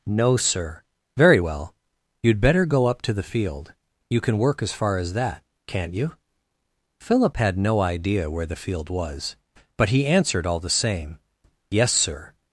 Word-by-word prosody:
"No, 115 +5 +2
sir." 85 -7 -1 0.3
"Very - - +8
well. 80 -4 -5 0.5
You'd 115 -3 +3
better 155 +9 +5
go 135 -6 +2
up 120 - -1
to 115 - -1
the 100 -2 -4
field. 95 -10 -6 0.4
You 120 -1 +1
can 110 -5 -1
work 135 +1 0
as 105 - -3
far 100 -3 -1
as 90 -1 -5
that, - - -4 0.2
can't 85 -3 -6
you?" 145 - -4 0.8
Philip 235 -3 +2
had 105 -5 0
no 105 +1 +1
idea 90 -1 -2
where 85 0 -5
the 85 - -7
field 80 -5 -7
was, 85 -6 -6 0.4
but 110 - +3
he 135 +3 +2
answered 155 - +2
all 85 -1 -1
the 90 +1 -10
same. 85 -9 -1 0.5
"Yes, 115 +4 +3
sir." - - +1
100 Hz, 170 wpm, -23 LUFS, 85-120 Hz, 0.8 s, Very